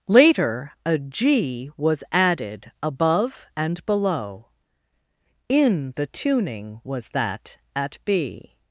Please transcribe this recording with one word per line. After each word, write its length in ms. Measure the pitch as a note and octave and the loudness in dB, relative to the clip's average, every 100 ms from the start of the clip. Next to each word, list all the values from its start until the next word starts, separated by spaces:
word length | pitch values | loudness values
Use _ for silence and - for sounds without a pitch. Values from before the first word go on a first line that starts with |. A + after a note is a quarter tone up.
| - | 6
Later, 640 | A3 D#4 D4+ C3+ A#2 C#3+ - | 8 8 6 0 -2 -10 -8
a 120 | E3 D#3+ | -2 -2
G 720 | C#3 - C4 C#4 C#3+ B2 C3+ - | -2 -2 2 2 0 -4 -10 -2
was 260 | D#3 D3+ - | -2 -2 -2
added 600 | F3+ F#3 E3 G#2+ G#2 - _ | 2 2 0 -6 -10 -18 _
above 680 | D#3 C3 D#3+ E3+ B3 - - - | -6 0 2 2 -2 -6 -14 -6
and 280 | D#3+ E3+ | -4 -4
below, 600 | - G3+ G3 D#3 G#2 G2 - _ _ _ _ _ _ _ _ _ _ | -2 0 0 -2 -6 -12 -20 _ _ _ _ _ _ _ _ _ _
in 440 | C#4 C#4 F3 C3+ B2+ | 2 2 2 -2 -6
the 100 | C#3+ | -6
tuning 720 | - C#4 C4+ F3 A2 G#2+ A2 | -4 0 0 -2 -6 -10 -12
was 240 | C3 C3 - | -8 -8 -4
that 480 | C#3 A2 G2 - - _ | -2 -2 -4 -12 -20 _
at 240 | C#3 C#3+ - | -6 -6 -6
b. 520 | - F#3+ C3+ F#2+ - _ _ | -2 -2 -2 -8 -18 _ _